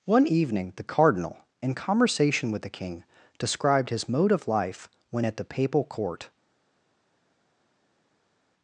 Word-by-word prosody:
One 235 +8 +6
evening 110 - 0
the - - -11
cardinal, 135 - +3 0.3
in 130 +1 -2
conversation 150 - +2
with 105 - -5
the 100 - -10
king, 90 -3 -10 0.3
described 140 -3 +1
his 115 -1 -3
mode 170 - +3
of 185 -8 0
life 105 -4 -2 0.2
when 120 -1 -1
at 110 -1 -3
the - - -5
papal 135 +2 0
court. - - -7
130 Hz, 130 wpm, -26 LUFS, 105-160 Hz, 0.3 s, One